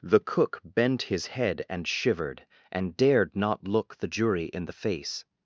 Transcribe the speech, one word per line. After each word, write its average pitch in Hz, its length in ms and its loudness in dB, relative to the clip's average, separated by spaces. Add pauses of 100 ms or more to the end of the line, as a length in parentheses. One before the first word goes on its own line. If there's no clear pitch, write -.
The 98 160 6
cook - 440 0
bent 120 400 0
his 90 240 -4
head 98 420 -2
and 90 180 -6
shivered 82 600 -2 (240)
and 90 260 -4
dared 123 380 4
not 101 320 -2
look 104 300 0
the 101 100 -4
jury 98 380 0
in 87 200 -6
the 76 80 -10
face. - 520 -6 (200)